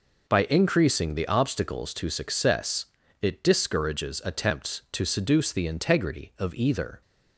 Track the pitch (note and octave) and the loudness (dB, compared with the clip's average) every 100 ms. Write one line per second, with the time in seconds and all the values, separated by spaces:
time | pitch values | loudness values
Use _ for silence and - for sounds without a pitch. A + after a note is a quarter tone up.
0 | _ _ _ G2+ - D#3+ F#3+ E3+ D#3 - | _ _ _ 2 6 4 4 4 4 4
1 | E2 D2+ D2 G#2+ C3+ - F#2 B1 A#1+ - | -2 -2 0 2 2 -2 -4 -4 -8 -6
2 | E2 - - - C3 C#2+ - - - _ | -6 -6 -6 0 0 0 -2 -6 -8 _
3 | _ _ G2+ - - F#3 - D#2+ D#2 D2 | _ _ -2 0 2 2 2 0 -2 -4
4 | C#2+ - F#2+ - - C#2+ - - _ - | -6 -6 -6 -2 -2 -2 -6 -12 _ -6
5 | F#2 - F#2+ D#3 D3 - E2 E2 - E3+ | -4 -2 2 2 2 -2 -4 -4 0 0
6 | E2 C#2+ C#2 _ F#2 - B2 G#2+ B1+ - | 0 -6 -14 _ -6 0 0 0 -4 -10
7 | _ _ _ | _ _ _